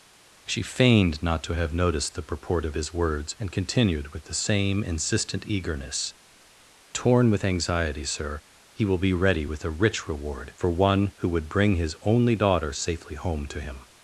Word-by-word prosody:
She - - -1
feigned 105 -11 +5
not 80 -1 -1
to 85 - -4
have 85 -3 -2
noticed 85 -4 0
the - - -7
purport - - -3
of 75 - -6
his 80 +1 -4
words 80 -3 -2
and 100 -6 -7
continued 90 - 0
with - - -12
the - - -14
same 100 -1 +1
insistent 85 -7 -1
eagerness: 85 -10 -3 0.8
"Torn 125 -1 +5
with 100 - 0
anxiety, 85 -5 -1
sir, 75 +1 -4 0.3
he 110 - -1
will 95 -3 +1
be 95 +1 +2
ready 90 -4 +2
with 75 +2 -7
a 85 - -2
rich 110 +8 +1
reward 75 -3 -8
for 90 - -1
one 95 +3 +3
who 90 - -1
would 85 -3 -2
bring 100 +3 +3
his 80 -2 -2
only 120 +2 +4
daughter 90 -9 +2
safely 80 +1 -4
home 75 -1 -5
to - - -9
him. 70 -4 -12
85 Hz, 180 wpm, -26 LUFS, 75-100 Hz, 0.8 s, feigned